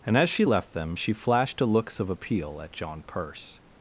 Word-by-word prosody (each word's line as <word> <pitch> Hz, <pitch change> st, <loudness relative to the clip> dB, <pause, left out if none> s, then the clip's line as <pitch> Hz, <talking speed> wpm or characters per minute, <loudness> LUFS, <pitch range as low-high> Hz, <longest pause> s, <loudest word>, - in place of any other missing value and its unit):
And 110 Hz, -, +4 dB
as 170 Hz, +4 st, +7 dB
she 195 Hz, +5 st, +4 dB
left 105 Hz, -, +2 dB
them 85 Hz, 0 st, -4 dB
she 100 Hz, +5 st, 0 dB
flashed 120 Hz, +5 st, +2 dB
a -, -, +5 dB
looks 110 Hz, 0 st, +1 dB
of 105 Hz, -4 st, -2 dB
appeal 75 Hz, -5 st, -4 dB
at 80 Hz, +1 st, -13 dB
John 80 Hz, -2 st, -8 dB
Pearse. -, -, -9 dB
105 Hz, 220 wpm, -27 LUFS, 80-120 Hz, -, as